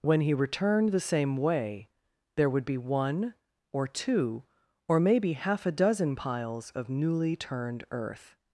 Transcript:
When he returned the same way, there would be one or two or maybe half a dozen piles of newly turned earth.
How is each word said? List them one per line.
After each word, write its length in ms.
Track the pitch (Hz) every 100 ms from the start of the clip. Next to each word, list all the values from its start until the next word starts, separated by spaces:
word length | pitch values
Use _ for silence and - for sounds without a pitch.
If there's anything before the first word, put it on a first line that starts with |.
When 180 | 147 156
he 120 | 151
returned 560 | 139 139 - 202 214 214
the 220 | 190 -
same 260 | 156 139 135
way, 520 | 147 160 110 101 107 _ _ _ _
there 140 | - 143
would 160 | 135
be 120 | 123 131
one 580 | 123 139 135 156 240 - _ _ _
or 160 | 139 135
two 560 | - - 240 120 117 - _ _ _ -
or 120 | 160
maybe 340 | 180 240 196
half 340 | 143 190 202 180
a 40 |
dozen 440 | 151 190 208 160
piles 580 | 131 135 120 117 117 -
of 160 | - 123
newly 480 | 135 160 165 165 165
turned 480 | - 127 120 120 -
earth. 440 | 123 107 - - _ _